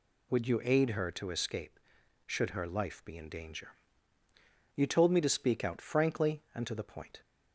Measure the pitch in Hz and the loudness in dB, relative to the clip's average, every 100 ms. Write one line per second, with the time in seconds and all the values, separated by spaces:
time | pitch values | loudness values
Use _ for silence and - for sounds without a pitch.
0 | _ _ _ 123 117 113 120 135 131 101 | _ _ _ 0 2 0 4 4 4 0
1 | 87 - 95 85 - 90 78 _ _ _ | -4 -4 -6 -4 -4 -6 -8 _ _ _
2 | _ _ - - 113 101 85 95 92 - | _ _ -10 -2 -2 -2 -4 -2 -4 -8
3 | - 82 80 82 80 76 - - _ _ | -14 -14 -10 -10 -10 -14 -14 -20 _ _
4 | _ _ _ _ _ _ _ - 139 - | _ _ _ _ _ _ _ -2 2 6
5 | 170 180 147 - 127 113 92 85 - 156 | 6 6 2 2 2 0 -2 -6 -2 2
6 | 160 156 156 151 _ 120 120 110 - - | 2 2 0 0 _ -8 -6 -6 -8 -12
7 | - - _ _ _ | -14 -18 _ _ _